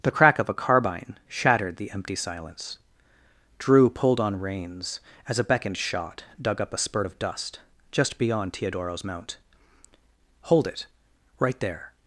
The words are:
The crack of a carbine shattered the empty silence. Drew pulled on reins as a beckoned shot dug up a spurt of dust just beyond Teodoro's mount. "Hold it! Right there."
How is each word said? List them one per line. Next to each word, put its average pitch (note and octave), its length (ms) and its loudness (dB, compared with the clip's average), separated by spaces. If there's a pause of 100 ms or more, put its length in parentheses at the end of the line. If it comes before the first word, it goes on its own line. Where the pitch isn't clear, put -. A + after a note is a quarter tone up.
The C#3+ 80 2
crack D#3 280 6
of B2 100 -2
a G#2 40 -4
carbine G#2+ 720 0
shattered F#2+ 500 0
the G2+ 140 -8
empty G2 240 -6
silence. E2+ 640 -10 (800)
Drew C3+ 300 8
pulled B2+ 300 2
on G#2 200 -2
reins F#2 600 -8 (280)
as A2+ 100 -2
a A#2+ 60 0
beckoned A2 340 0
shot - 460 -6 (180)
dug G#2+ 180 -2
up G2+ 140 -4
a G2 40 -6
spurt G#2 300 -2
of F#2 140 -8
dust - 400 -8 (320)
just - 280 0
beyond A2 340 -2
Teodoro's F2+ 500 -4
mount. F2+ 360 -10 (1040)
"Hold D#3 260 4
it! - 180 -10 (540)
Right C3 180 0
there." - 340 -8 (160)